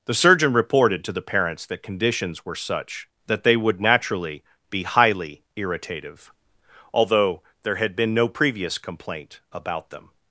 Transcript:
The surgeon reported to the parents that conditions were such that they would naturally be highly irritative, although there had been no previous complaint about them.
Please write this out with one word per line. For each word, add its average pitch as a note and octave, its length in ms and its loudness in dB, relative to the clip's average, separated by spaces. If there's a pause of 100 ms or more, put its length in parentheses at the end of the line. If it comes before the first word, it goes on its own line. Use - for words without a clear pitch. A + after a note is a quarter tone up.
The - 100 -4
surgeon D#3 380 4
reported A2+ 500 4
to - 80 -6
the F#2 100 -6
parents E2+ 460 -2
that F2+ 160 -8
conditions G2 600 -4
were E2+ 120 -10
such - 520 -8 (200)
that A2 160 -2
they A#2 120 6
would A2 240 0
naturally F#2+ 640 0 (280)
be F#2+ 120 -6
highly F#2 600 2 (120)
irritative, E2+ 760 -10 (600)
although G#2 520 2 (200)
there G#2 120 -2
had G2 200 -2
been A2 180 0
no A#2 140 2
previous A2+ 520 -4
complaint E2 640 -14 (120)
about E2 380 -10
them. - 200 -20 (200)